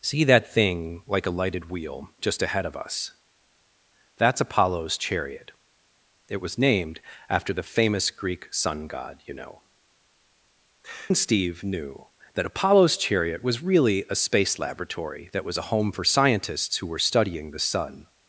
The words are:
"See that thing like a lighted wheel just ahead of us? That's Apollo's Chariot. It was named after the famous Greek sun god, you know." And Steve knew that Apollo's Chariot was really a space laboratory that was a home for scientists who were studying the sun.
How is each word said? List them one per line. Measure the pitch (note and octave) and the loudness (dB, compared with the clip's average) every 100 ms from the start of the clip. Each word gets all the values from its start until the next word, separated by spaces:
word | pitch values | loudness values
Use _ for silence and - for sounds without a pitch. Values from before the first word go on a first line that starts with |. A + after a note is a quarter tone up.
"See | - C#3+ | -4 2
that | C#3+ B2 - | 6 6 6
thing | A2+ G2+ F2 E2 E2+ | 2 2 2 -6 -10
like | - G2 F#2 | -2 -2 0
a | |
lighted | F2 F#2 F2+ E2 | -2 -2 -4 -8
wheel | F2+ D#2 C2+ C#2 _ | -8 -8 -10 -14 _
just | G#2 - | -4 -2
ahead | F2 G2 | -2 -2
of | E2+ | -4
us? | C#2+ - - - _ _ _ _ _ _ _ _ _ _ _ | -8 -10 -8 -10 _ _ _ _ _ _ _ _ _ _ _
That's | A2+ C3 | 2 2
Apollo's | - - F#2 F2 D#2+ - | 0 4 2 2 -4 -6
Chariot. | - F2+ C#2+ C#2 - _ _ _ _ _ _ _ _ | -2 -4 -4 -10 -18 _ _ _ _ _ _ _ _
It | G2+ | -8
was | F2+ - | -6 0
named | C3+ G#2 D#2+ D#2+ - - - | 2 2 -2 -10 -18 -20 -4
after | F#2 - | -2 -2
the | F2+ | -4
famous | - - A2+ G2+ - | -2 2 2 2 -2
Greek | - F#2+ F2+ - | -4 -6 -6 -8
sun | - F2 D#2 D#2 | -4 -4 -4 -8
god, | C2 C2 D2 - | -8 -10 -14 -16
you | |
know." | - - - _ _ _ _ _ _ _ _ _ _ _ _ - - - | -14 -14 -18 _ _ _ _ _ _ _ _ _ _ _ _ -18 -16 -2
And | F3+ | 0
Steve | - G#2+ F2+ E2+ | 4 2 2 -2
knew | G2 F#2 C#2+ C2+ - _ - | -4 -4 -6 -10 -20 _ -8
that | - F2 | -6 -4
Apollo's | - F#3+ G3+ F3 - | -2 6 8 6 4
Chariot | - G2 E2+ E2 | 0 2 0 0
was | B2 A#2 | -2 -2
really | F3 F3+ B2 G2 - | 2 4 6 2 0
a | |
space | G2 - G#2+ F#2+ - | -4 2 2 2 -2
laboratory | C#2+ C2+ F2 - D#2+ C#2+ D2 | -6 -6 -8 -6 -8 -10 -8
that | G2 | -6
was | F2 E2+ | -4 -6
a | - | 0
home | A2 G#2+ | 0 0
for | F#2+ | 0
scientists | F2+ C#3 C3+ G#2+ - D2+ - - | 2 4 4 4 -2 -6 -6 -6
who | F2+ | -6
were | D#2+ | -4
studying | - A#2+ G#2 E2+ D2+ | 2 2 2 -2 -8
the | D2+ | -6
sun. | - F#2+ D#2 - - _ | -4 -2 -4 -10 -20 _